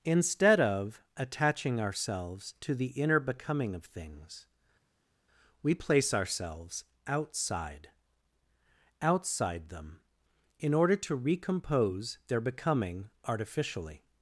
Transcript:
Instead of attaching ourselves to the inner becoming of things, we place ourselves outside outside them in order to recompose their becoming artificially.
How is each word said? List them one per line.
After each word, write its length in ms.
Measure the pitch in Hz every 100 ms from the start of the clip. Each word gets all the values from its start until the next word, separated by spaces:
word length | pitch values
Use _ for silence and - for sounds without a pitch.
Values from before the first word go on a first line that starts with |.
Instead 540 | - 170 165 - 196 208
of 440 | 117 98 101 - _ -
attaching 600 | 131 - 151 147 139 120
ourselves 760 | 104 95 - 95 87 95 - -
to 120 | -
the 200 | 127 127
inner 260 | 127 151 156
becoming 560 | 131 127 - 147 117 90
of 80 |
things, 640 | - 87 78 76 78 - _ _ _ _ _ _ _ _ _ _ _ _
we 140 | 147
place 400 | 156 - 143 -
ourselves 720 | 107 95 - 87 80 85 - - _ -
outside 840 | 143 151 - - 92 78 71 76 _ _ _ _ _ _ _ _ _ _ _
outside 680 | 156 180 - - 98 87 80
them 320 | 82 78 80 _ _ _ _ _ _
in 160 | 147
order 220 | 151 175 196
to 180 | -
recompose 1040 | 139 127 180 - 185 - 139 104 92 113 - -
their 120 | 120
becoming 680 | 120 127 165 143 95 90 104 _ -
artificially. 760 | 113 107 - 147 - 80 78 _ _